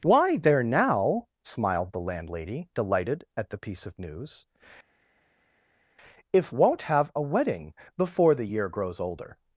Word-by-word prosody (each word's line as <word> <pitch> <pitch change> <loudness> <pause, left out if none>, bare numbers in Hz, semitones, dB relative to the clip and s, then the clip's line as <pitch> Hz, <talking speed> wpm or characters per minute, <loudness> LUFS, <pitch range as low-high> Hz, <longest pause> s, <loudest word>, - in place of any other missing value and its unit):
"Why, 320 +3 +6
there 145 -4 +5
now," 120 - +2 0.2
smiled 95 -5 -2
the 90 - -6
landlady, 90 - -8
delighted 95 -4 -1
at - - -6
the - - -8
piece - - -10
of - - -14
news," - - -11 1.9
if 185 -3 +4
won't 310 +7 +4
have 145 -1 +2
a 145 - -2
wedding 80 - -1 0.2
before 175 -3 +4
the 120 -5 -5
year 105 -2 -3
grows 90 0 -5
older! 90 -1 -8
115 Hz, 140 wpm, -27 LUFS, -, 1.9 s, Why